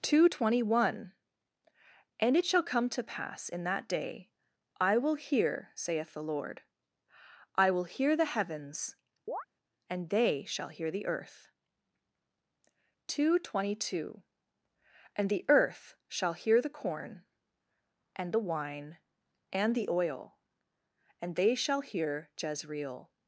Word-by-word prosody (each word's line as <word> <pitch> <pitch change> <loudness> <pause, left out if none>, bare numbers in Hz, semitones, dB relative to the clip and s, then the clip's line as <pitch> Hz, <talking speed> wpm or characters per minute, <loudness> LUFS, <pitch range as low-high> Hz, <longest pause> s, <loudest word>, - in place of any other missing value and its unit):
Two 320 +3 +8
twenty 235 -6 +4
one 225 -5 -1 1.1
And 245 +7 +5
it 355 - +4
shall 355 0 +5
come 245 -6 +1
to 245 0 -3
pass - - -7
in 175 0 -6
that 190 +2 -2
day, - - -4 0.5
I 190 +4 +5
will 300 +5 +2
hear, 285 -4 0
saith 160 -2 -3
the 150 - -8
LORD, 150 -2 -5 1.0
I 190 0 +8
will 180 -1 +2
hear 270 - +1
the 320 -2 +2
heavens, 155 - -3 0.9
and 180 -2 -5
they 205 -10 +3
shall - - -4
hear 160 +1 -5
the 195 +5 -5
earth; - - -6 1.6
two 320 +4 +3
twenty 200 - -2
two 180 +5 -5 1.0
And 205 -1 +1
the 205 - 0
earth 295 - +5
shall 175 -3 -1
hear 220 +7 +4
the 295 - -4
corn, - - -7 0.9
and 180 -2 -5
the 225 -1 +1
wine, 150 -1 -5 0.5
and 210 +4 +2
the 235 -4 -1
oil; 175 -2 -1 0.8
and 175 0 -7
they 210 +7 +5
shall 280 +2 +1
hear 155 - -4
Jezreel. 150 -4 -6
195 Hz, 130 wpm, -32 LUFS, 165-245 Hz, 1.6 s, Two